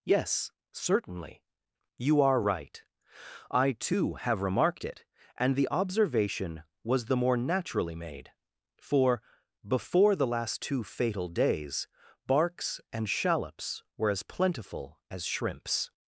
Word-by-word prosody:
"Yes, -, -, +2 dB, 0.2 s
certainly! 90 Hz, -4 st, -2 dB, 0.5 s
you 145 Hz, +4 st, +3 dB
are 135 Hz, -3 st, +5 dB
right. 100 Hz, -5 st, -3 dB, 0.7 s
I, 130 Hz, +1 st, +4 dB
too, 175 Hz, -, 0 dB
have 115 Hz, -5 st, -1 dB
remarked 95 Hz, -1 st, +2 dB
it, -, -, -9 dB, 0.3 s
and 130 Hz, +2 st, +2 dB
the 135 Hz, 0 st, +2 dB
observation 110 Hz, -, 0 dB, 0.2 s
was 120 Hz, 0 st, 0 dB
the 130 Hz, -, +2 dB
more 125 Hz, 0 st, +3 dB
naturally 125 Hz, -, -1 dB
made, 80 Hz, -4 st, -11 dB, 0.5 s
for, 130 Hz, -4 st, +3 dB, 0.5 s
before 185 Hz, -, +4 dB
the 140 Hz, -6 st, +1 dB
last 115 Hz, -1 st, -2 dB
two 135 Hz, -4 st, -1 dB
fatal 105 Hz, -4 st, -2 dB
days, 75 Hz, -4 st, 0 dB, 0.4 s
barks 160 Hz, +6 st, +1 dB
and 110 Hz, -3 st, -4 dB
shallops -, -, -1 dB
were 110 Hz, -1 st, +2 dB
as 100 Hz, -2 st, -1 dB
plentiful 120 Hz, -, -3 dB
as -, -, -6 dB
shrimps." -, -, -1 dB
120 Hz, 125 wpm, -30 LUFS, 100-140 Hz, 0.7 s, are